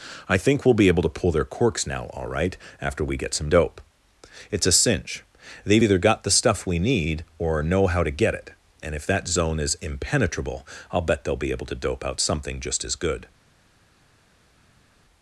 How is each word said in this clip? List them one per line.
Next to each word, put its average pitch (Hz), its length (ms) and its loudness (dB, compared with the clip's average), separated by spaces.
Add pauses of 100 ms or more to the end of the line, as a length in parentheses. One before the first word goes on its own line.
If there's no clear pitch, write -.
(260)
"I 98 100 4
think 139 280 2
we'll 127 80 8
be 104 140 8
able 87 160 4
to - 160 -2
pull 90 120 2
their 76 140 0
corks - 400 0
now, 65 220 -6
all - 180 -10
right, 71 320 -2 (220)
after 69 260 -4
we 69 120 -4
get - 180 -6
some 76 160 -2
dope. 85 320 4 (680)
It's 104 160 -2
a 90 60 4
cinch - 540 0 (400)
they've 110 180 6
either 101 180 6
got 107 240 2
the 98 80 -2
stuff - 360 2
we 87 100 0
need 82 480 0 (140)
or 80 240 0
know 95 240 2
how 87 160 2
to 78 80 0
get 101 240 0
it - 160 -14 (320)
and 76 120 -8
if 76 120 -8
that 95 200 -2
zone 80 320 0
is 71 160 -2
impenetrable, 71 920 -4 (240)
I'll 90 100 0
bet 80 240 -2
they'll 73 100 -2
be 67 160 -4
able 62 160 -6
to 67 80 -8
dope 65 300 -6
out 67 160 -6
something 69 380 -4
just - 260 -6
as 62 100 -6
good. 73 320 -4 (2000)